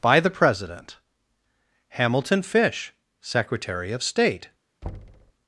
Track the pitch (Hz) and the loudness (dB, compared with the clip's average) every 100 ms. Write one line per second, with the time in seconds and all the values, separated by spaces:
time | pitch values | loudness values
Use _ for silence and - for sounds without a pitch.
0 | 117 147 175 - 160 95 92 - - - | 6 4 4 4 2 2 -8 -14 -16 -20
1 | _ _ _ _ _ _ _ _ _ - | _ _ _ _ _ _ _ _ _ -2
2 | 120 131 139 196 185 220 208 - - _ | 0 0 2 0 2 2 2 -2 -14 _
3 | _ _ - 120 107 117 - 90 90 123 | _ _ -2 -2 -2 -6 -6 -8 -6 -6
4 | - - 233 98 - _ _ _ - - | -4 0 0 0 -14 _ _ _ -14 -14
5 | - - _ _ | -18 -20 _ _